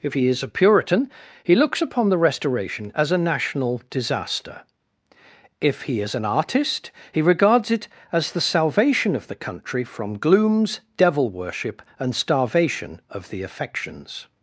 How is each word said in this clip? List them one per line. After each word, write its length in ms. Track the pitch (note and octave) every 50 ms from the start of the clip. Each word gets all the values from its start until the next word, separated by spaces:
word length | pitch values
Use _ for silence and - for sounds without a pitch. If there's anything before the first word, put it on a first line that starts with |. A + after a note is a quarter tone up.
If 140 | - D3 -
he 140 | C#3+ B2+
is 140 | B2+ B2+ -
a 60 | -
Puritan 640 | B2 _ - F3 G3+ A3 F3 - - E3+ A3 C#4 - - - - - - - _
he 120 | - F3
looks 260 | A3 D4+ D4+ - -
upon 280 | E4 B3+ - B3+ A3+ G3+
the 80 | F#3+
Restoration 760 | E3+ E3 D3+ - - - C#3+ B2+ A2+ G2 F2+ - - G#2+ G#2 -
as 160 | - D3+ C#3+
a 60 | F3+
national 640 | F3+ E3+ E3+ D3+ B2 - - - C#3+ C3 A#2+ B2 A#2+ - _
disaster: 720 | - C3 A#2 - C#3 G2+ F2 - - - - - - - - _ _ _ _ _ _ _ _ _ _ _ _ - - _ _ - _ _
if 240 | - D3 - - -
he 160 | - B2+ A2
is 160 | G2+ G#2+ -
an 80 | A#2+ G#2+
artist 680 | G#2 G#2+ C#3 F3 - - C4+ D4 - - - - - _ - - -
he 100 | - E3
regards 480 | D3+ E3+ F3 E3 G3+ G#3 A#3 B3 G#3 -
it 200 | A3+ A3 - - - - - _ -
as 180 | E3+ D#3+ -
the 80 | - E3+
salvation 760 | - - - E3+ D#3+ D#3 B2+ G3+ A#3+ D4 B3+ - - G#3+ D#3
of 140 | G#2+ -
the 80 | - -
country 480 | _ - - F#2 E2+ _ - - B2 B2
from 340 | - - - A2 G2+ G#2+
glooms, 640 | G2+ - D#3 F3+ G#3 G#3+ A3 G#3+ G#3+ A3 - - - _ _ _
devil 340 | - F3+ F3 C#3+ D3 C3+ A2
worship 520 | F2+ F2+ F2+ F2+ - - - A2+ G#2 - - _ _ _
and 160 | C3 B2+ B2+
starvation 880 | - - - D#3 C3+ B2+ A#2 - E3+ F3 D3 - - - - - - _ _
of 200 | - G2+ F2+ -
the 140 | - F#2 F#2+
affections. 840 | F#2 - - C#3+ - - - - C3 - C#3+ - - - - - _ _ _